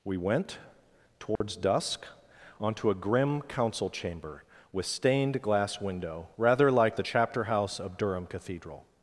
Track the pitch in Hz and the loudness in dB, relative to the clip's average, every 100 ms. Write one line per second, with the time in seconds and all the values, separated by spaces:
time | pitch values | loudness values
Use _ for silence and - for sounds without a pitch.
0 | 98 95 90 127 190 - - - _ _ | -2 -2 2 2 0 -10 -18 -20 _ _
1 | _ _ - 107 104 90 95 120 - - | _ _ -4 -4 -4 -2 2 2 0 -8
2 | - - _ - - - 107 107 110 95 | -10 -20 _ -20 -20 -6 -4 0 0 0
3 | 95 123 139 147 147 - 117 - 95 - | 0 2 2 -2 -4 -2 0 0 -6 -4
4 | 92 85 80 71 _ - _ 95 - - | -8 -8 -12 -14 _ -20 _ -6 -4 0
5 | 131 135 139 131 104 104 101 - 101 90 | 2 4 0 -2 2 2 2 -4 -6 -4
6 | 87 80 85 - 117 127 143 127 110 - | -6 -8 -12 2 4 6 6 6 4 4
7 | - 120 117 123 110 107 101 - 95 90 | 0 2 2 0 0 0 0 -4 -10 -2
8 | 104 92 90 92 - 87 82 69 - _ | -2 -2 -6 -10 -8 -10 -10 -16 -18 _